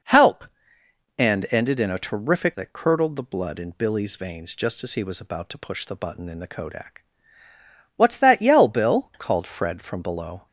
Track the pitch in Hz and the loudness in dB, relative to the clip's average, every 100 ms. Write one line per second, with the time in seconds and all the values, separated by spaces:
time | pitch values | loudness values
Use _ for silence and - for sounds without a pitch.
0 | - 269 254 - - _ _ _ _ _ | 6 8 8 4 -20 _ _ _ _ _
1 | _ - 120 101 95 117 120 127 101 92 | _ 0 2 2 0 0 0 0 0 -2
2 | - 104 113 175 175 - 92 - 160 160 | -6 -6 -2 0 0 -4 -12 -2 0 2
3 | 160 143 127 95 87 80 87 - 110 107 | 0 -4 -6 -4 -4 -6 -10 -4 -2 0
4 | 101 - 92 82 82 - 117 - - - | -4 -6 -10 -10 -10 -4 -4 -4 -4 -4
5 | 95 92 - 85 85 - - - - 98 | -4 -8 -8 -10 -10 -14 -10 -10 -8 -8
6 | 87 - 87 82 90 - 80 - - - | -8 -8 -10 -10 -10 -10 -10 -12 -16 -20
7 | _ _ _ _ - - - _ _ - | _ _ _ _ -20 -20 -20 _ _ 2
8 | 233 - 269 247 226 302 147 113 107 220 | 2 6 4 6 6 6 6 4 2 0
9 | - _ - 90 - - 85 87 - 92 | -2 _ -2 -2 -2 -4 -4 -4 -8 -8
10 | 90 85 82 92 _ | -6 -6 -8 -14 _